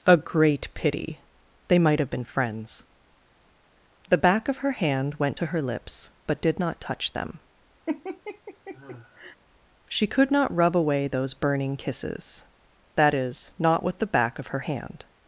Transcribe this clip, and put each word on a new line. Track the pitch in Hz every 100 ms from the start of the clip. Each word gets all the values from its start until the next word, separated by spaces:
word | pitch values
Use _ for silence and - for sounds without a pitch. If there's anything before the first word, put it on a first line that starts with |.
| -
A | 175
great | - 165 156 143 -
pity. | - 147 - - 151 _ _ _ _ -
They | 175
might | 165 151
have | 135
been | 127
friends. | 117 - 120 107 110 - - _ _ _ _ _ _ _ _ _ _ _ _
The | 180
back | 180 208 247
of | 262
her | 277
hand | 254 160 135 139 147
went | 143 -
to | 165
her | 170
lips | 131 113 - - - _ -
but | 147
did | 165 156
not | 165 -
touch | - - -
them. | - - - _ _ _ _ - 311 381 - 427 403 - - - 196 269 120 113 _ - - _ _ _ _ _
She | - 208
could | - 269
not | 285 277
rub | 170 170
away | 175 151 143 139
those | 131 135
burning | - 143 139 135
kisses | 139 - 139 - - - - - _ _ _ _
that | - 147
is, | 143 127 123 - -
not | 160 165
with | 180 -
the | 202
back | - 117 -
of | -
her | 135
hand. | 131 135 - - - _